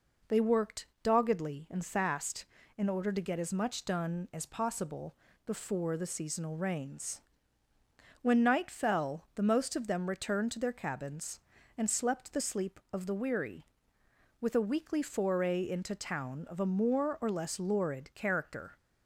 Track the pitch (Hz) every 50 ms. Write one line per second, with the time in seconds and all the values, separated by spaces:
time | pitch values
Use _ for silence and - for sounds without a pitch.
0 | _ _ _ _ _ _ 220 220 226 220 233 220 214 - - - - _ _ _
1 | _ 226 226 233 233 226 220 170 156 151 143 139 156 _ 175 185 170 - - 202
2 | 190 175 143 147 - - - - - _ _ - - _ _ - 202 196 190 185
3 | 185 208 196 196 175 185 175 165 170 165 190 185 208 240 - - - - 185 170
4 | 170 165 170 175 180 - - 160 - - - - 226 233 - - 185 151 147 139
5 | 147 156 - _ _ _ _ _ _ - 214 - - - 208 180 170 165 160 160
6 | 180 175 - - 160 156 - - 165 156 156 160 185 190 180 151 135 139 147 147
7 | - - - - _ _ _ _ _ _ _ _ _ _ _ _ _ _ _ _
8 | - - - - - 240 240 233 233 240 254 320 359 - - - - 226 202 165
9 | 147 135 143 160 - _ _ - 202 214 220 254 262 - - 311 233 208 185 175
10 | 180 185 190 - - - 202 202 214 233 - 226 254 240 240 - - 156 131 131
11 | 143 139 143 160 - - - - _ _ _ - - _ _ - 220 208 - -
12 | 247 240 262 - - - - 285 - - - 208 190 196 _ - _ _ - 190
13 | 185 185 202 196 240 269 254 202 147 107 95 143 - _ _ _ _ _ _ _
14 | _ _ _ _ _ _ _ _ 233 233 - 233 214 202 269 320 - - - 302
15 | 277 - - - 196 190 185 180 180 180 180 180 185 - 180 175 180 - 208 -
16 | - - 180 147 135 127 131 147 165 - 175 165 196 190 185 196 220 240 254 269
17 | 285 302 294 - 233 226 196 170 160 165 - - 180 185 208 208 185 156 139 131
18 | 143 - _ - - 202 185 170 - - - - 85 - - _ _ _ _ _
19 | _